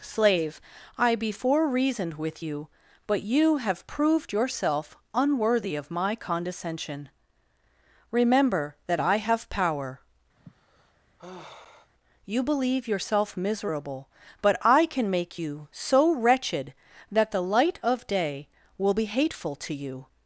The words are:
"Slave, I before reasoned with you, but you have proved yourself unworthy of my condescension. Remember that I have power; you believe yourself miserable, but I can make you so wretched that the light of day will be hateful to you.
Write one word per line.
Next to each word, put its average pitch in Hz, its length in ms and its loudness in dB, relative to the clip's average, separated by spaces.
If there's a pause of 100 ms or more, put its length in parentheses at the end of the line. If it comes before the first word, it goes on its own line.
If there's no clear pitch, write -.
"Slave, 180 560 2 (380)
I 240 160 4
before 254 540 0
reasoned 247 480 -2
with 156 280 -6
you, 151 280 -8 (360)
but 208 160 0
you 302 360 2
have 220 280 -4
proved 311 460 0
yourself 190 680 -2 (160)
unworthy 233 640 0
of 147 160 -6
my 185 240 -2
condescension. 170 920 -6 (1040)
Remember 233 640 4 (100)
that 170 140 0
I 180 160 2
have 226 320 0
power; 143 520 -2 (2250)
you 233 180 -2
believe 262 420 0
yourself 208 520 -2
miserable, 160 720 -6 (320)
but 202 180 4
I 277 240 6
can 254 260 -2
make 175 300 -2
you 151 340 -6
so 294 400 4
wretched 233 640 0 (380)
that 214 180 2
the 180 140 -2
light 233 400 2
of 233 240 -2
day 147 420 -2 (260)
will 196 200 2
be 220 100 2
hateful 214 520 -2
to - 180 -8
you. 139 320 -8 (180)